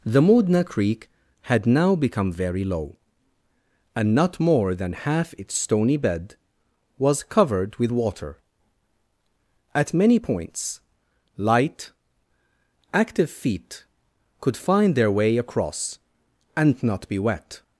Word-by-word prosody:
The 115 +5 +4
Moodna 180 -1 +6
Creek 110 -8 -3 0.3
had - - 0
now 170 +11 +5
become 110 - -1
very 90 +2 -4
low, 80 -7 -6 1.0
and 110 -1 +1
not 180 +6 +2
more 155 - +3
than 90 -1 -6
half 160 - -3
its 100 - -12
stony 110 +7 +2
bed 85 - -4 0.6
was 140 +1 +2
covered 105 - +1
with 120 0 -1
water. 105 -11 -4 1.4
At 145 0 0
many 220 +7 +5
points, 85 - -4 0.6
light, 115 +9 +1 1.0
active - - +1
feet - - -7 0.5
could - - -1
find 195 -2 +3
their 115 -4 +4
way 105 +3 +2
across 120 - -4 0.6
and 150 -5 +3
not 105 -6 -2
be 100 - -4
wet. 100 -7 -4
115 Hz, 120 wpm, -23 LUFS, 100-160 Hz, 1.4 s, Moodna